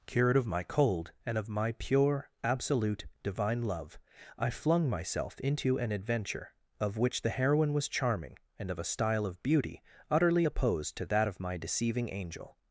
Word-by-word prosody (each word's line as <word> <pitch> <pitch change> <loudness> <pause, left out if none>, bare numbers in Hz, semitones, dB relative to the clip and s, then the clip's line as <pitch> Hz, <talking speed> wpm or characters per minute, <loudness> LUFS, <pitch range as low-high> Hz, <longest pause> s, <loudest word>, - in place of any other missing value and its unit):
"Cured 125 +1 +4
of 130 -4 +4
my 90 -3 -1
cold, 95 - +1
and 115 -2 -1
of 110 0 -4
my 110 +2 0
pure, 140 +4 +2
absolute, 115 -4 0 0.2
divine 105 +4 -1
love, 85 -10 -5 0.4
I 115 +1 +1
flung 160 +5 +2
myself 85 -8 -3
into 135 -1 +1
an 120 -3 -2
adventure, 105 +1 -3 0.3
of 105 0 -1
which 125 +3 +1
the 115 - -1
heroine 145 +3 +3
was 145 -1 +1
charming, 115 - -1 0.2
and 95 - -6
of 90 -2 -4
a - - -3
style 110 -2 +1
of 90 -2 -7
beauty 145 0 +1 0.3
utterly 170 +2 +5
opposed 125 - 0
to - - -4
that 105 +1 +3
of 95 -4 -5
my 90 -1 -4
deceiving 115 +8 -1
angel. 95 -4 -9
115 Hz, 175 wpm, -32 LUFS, 100-135 Hz, 0.4 s, utterly